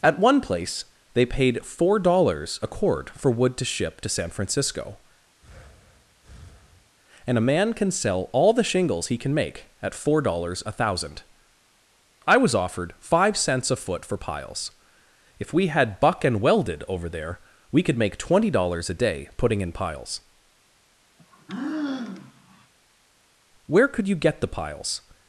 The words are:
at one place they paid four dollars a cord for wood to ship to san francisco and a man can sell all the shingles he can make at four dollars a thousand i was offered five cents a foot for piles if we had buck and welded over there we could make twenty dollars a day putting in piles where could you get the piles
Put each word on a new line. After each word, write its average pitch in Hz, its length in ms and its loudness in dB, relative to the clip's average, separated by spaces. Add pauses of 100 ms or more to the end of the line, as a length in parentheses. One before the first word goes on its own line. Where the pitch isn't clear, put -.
at 156 160 4
one 254 220 6
place - 440 -6 (280)
they 123 120 4
paid 123 400 0
four 196 340 2
dollars 175 600 2
a - 60 -4
cord 104 420 -2
for - 220 0
wood 123 260 2
to 127 80 -6
ship - 360 -6
to - 80 -8
san 85 200 -4
francisco - 680 -4 (2250)
and 123 120 2
a 113 100 4
man 196 240 2
can 196 180 0
sell 92 420 -2
all 170 200 6
the 240 120 2
shingles 139 420 0
he 120 100 -2
can 131 160 -4
make 120 380 -4 (100)
at 101 140 -6
four 151 260 0
dollars 87 460 -2
a 107 60 -8
thousand 85 500 -4 (1040)
i 180 100 6
was 143 180 4
offered 90 440 -2
five 190 380 2
cents 131 340 -2
a 127 60 2
foot - 300 -6
for 101 120 -6
piles - 540 -10 (680)
if - 140 -8
we 185 140 4
had 135 320 0
buck 160 260 4
and 117 160 2
welded 123 460 2
over 87 220 -4
there 82 300 -8 (320)
we 170 120 4
could 151 140 0
make 107 200 0
twenty 202 340 2
dollars 90 380 0
a 92 60 -4
day 82 420 -2
putting 110 240 2
in 87 100 -4
piles 78 500 -8 (3500)
where 220 220 6
could 214 200 -2
you 196 60 0
get 156 280 0
the 95 60 -2
piles 76 540 -8 (260)